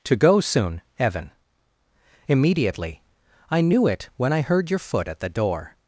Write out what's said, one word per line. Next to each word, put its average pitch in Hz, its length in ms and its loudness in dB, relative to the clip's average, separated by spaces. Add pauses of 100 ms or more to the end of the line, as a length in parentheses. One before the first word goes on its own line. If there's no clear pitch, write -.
"To 135 100 2
go 170 240 6
soon, 92 420 -2 (180)
Evan?" 98 320 -2 (960)
"Immediately." 131 760 0 (480)
"I 165 100 2
knew 190 260 2
it, 98 300 -4
when 127 160 -2
I 156 80 0
heard 175 300 0
your 190 80 -2
foot - 280 -4
at 80 120 -12
the 92 100 -8
door." 90 460 -4 (120)